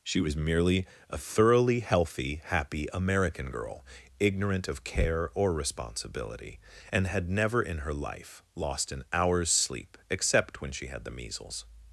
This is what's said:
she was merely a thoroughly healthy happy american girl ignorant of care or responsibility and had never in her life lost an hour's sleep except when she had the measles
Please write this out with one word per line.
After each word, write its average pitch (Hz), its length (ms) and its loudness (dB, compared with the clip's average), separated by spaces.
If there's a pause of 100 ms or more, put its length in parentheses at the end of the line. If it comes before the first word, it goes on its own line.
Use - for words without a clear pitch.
she - 180 0
was 78 140 0
merely 85 520 4 (220)
a 73 80 -6
thoroughly 120 640 4
healthy 80 640 0
happy 76 500 -2
american 92 580 0
girl 55 340 -8 (340)
ignorant 98 480 0
of - 160 -6
care 82 520 0
or 95 180 4
responsibility 57 1040 -6 (320)
and 95 160 2
had 87 220 -2
never 113 320 2
in 82 180 -2
her 73 140 -4
life 55 500 -8 (120)
lost 73 360 -4
an 67 200 -8
hour's 87 380 4
sleep - 480 0 (120)
except - 520 2
when 67 100 -6
she 65 160 -8
had 64 180 -10
the - 60 -8
measles - 540 -10 (280)